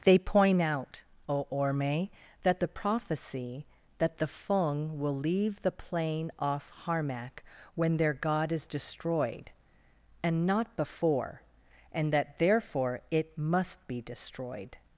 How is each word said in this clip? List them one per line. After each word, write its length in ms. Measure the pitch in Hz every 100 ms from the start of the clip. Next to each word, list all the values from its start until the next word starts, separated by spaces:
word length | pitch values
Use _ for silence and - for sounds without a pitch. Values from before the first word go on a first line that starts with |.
They 140 | - 185
point 440 | - 202 196 185
out, 420 | 160 143 127 - - - -
O 180 | 143 143
Orme, 600 | 143 139 139 139 151 196 - - -
that 180 | 185 180
the 80 | 175
prophecy 960 | - 202 226 - 151 - 131 123 131 - - _ _
that 180 | 165 -
the 100 | 156
Fung 720 | - - 196 160 143 156 151
will 180 | 143
leave 460 | 139 151 190 214 202
the 100 | 185
plain 600 | - - 170 160 156 160 -
off 320 | 143 143 - -
Harmac 580 | - 165 147 123 123 - - - -
when 220 | - 165 160
their 160 | 156
god 380 | 135 156 151 156
is 140 | 160
destroyed 840 | - 147 - - 165 165 123 - - - _ - - _ - -
and 220 | 170 165
not 300 | 175 202 233
before, 680 | - 151 - 165 139 - - - _ _ - -
and 200 | - 156
that 260 | 147 - -
therefore 600 | 170 226 - 139 127 123 -
it 260 | 160 156 -
must 500 | 151 175 180 - -
be 140 | 123
destroyed. 760 | 117 117 - - 123 110 98 - _